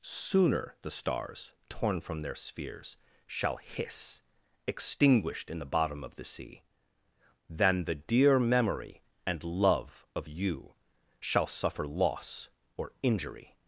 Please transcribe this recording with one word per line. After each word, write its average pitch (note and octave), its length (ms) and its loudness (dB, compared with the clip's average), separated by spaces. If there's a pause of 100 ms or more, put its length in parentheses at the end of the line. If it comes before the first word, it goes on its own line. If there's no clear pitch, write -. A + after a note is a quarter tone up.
Sooner - 800 2
the - 100 -6
stars, - 600 -4 (160)
torn G2 320 0
from D#2 200 -6
their D2 140 -4
spheres, - 640 -10 (300)
shall - 300 -2
hiss, - 640 -6 (460)
Extinguished - 840 2
in E2 100 -6
the D2+ 60 -6
bottom D2 380 0
of B1 120 -12
the - 80 -10
sea, - 400 -10 (880)
Than F#2 360 2
the E2+ 100 0
dear C3 440 4
memory, G#2+ 600 0 (240)
and E2 180 -2
love E2+ 640 2 (100)
of D2+ 140 -4
you, D#2+ 480 -4 (460)
Shall - 260 0
suffer - 400 -2
loss, - 600 -2 (280)
or - 160 -6 (100)
injury. D#2 540 -2 (100)